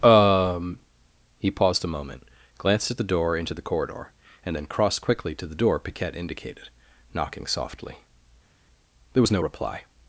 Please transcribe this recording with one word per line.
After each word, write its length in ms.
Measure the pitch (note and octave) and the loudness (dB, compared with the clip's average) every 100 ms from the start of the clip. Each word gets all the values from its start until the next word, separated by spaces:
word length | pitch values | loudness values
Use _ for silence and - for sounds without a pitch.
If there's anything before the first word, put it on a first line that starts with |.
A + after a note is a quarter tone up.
"Um." 760 | A#2+ A2 G2+ F#2+ F#2 F2 F2 - _ _ _ _ _ _ | 10 8 8 4 2 -2 -6 -10 _ _ _ _ _ _
He 140 | G2 | -4
paused 320 | - F#2+ F2+ | 2 0 2
a 60 | E2+ | -4
moment, 380 | D2+ C#2 B1 - - _ _ | -6 -8 -14 -20 -20 _ _
glanced 340 | F#2+ G2+ - | 2 2 0
at 80 | - | -4
the 60 | |
door 340 | G2 F2+ E2+ E2 | -2 0 0 0
into 180 | E2 | -4
the 60 | E2 | -8
corridor, 520 | - E2 D2 - - _ - - | -4 -2 -2 -8 -14 _ -20 -12
and 100 | F#2 | -8
then 120 | D#2 D2 | -8 -6
crossed 340 | - G#2 - | 0 0 0
quickly 340 | - A#2+ F2 | -2 -2 -4
to 120 | D2+ E2+ | -8 -10
the 80 | D#2 | 0
door 220 | A#2 D2+ | 2 2
Piquette 380 | - - F2 E2 | -4 -6 -6 -6
indicated, 520 | E2+ D#2 - - - _ _ _ _ | -8 -8 -12 -14 -20 _ _ _ _
knocking 340 | E2+ D2 - - | -6 -6 -8 -8
softly. 520 | - B1 - - - _ _ _ _ _ _ _ _ _ _ _ | -6 -6 -10 -16 -16 _ _ _ _ _ _ _ _ _ _ _
There 100 | C3 | 2
was 120 | A#2 | 4
no 80 | G2 | 2
reply. 480 | D#2 - G#1 - - _ | 0 -4 -8 -8 -16 _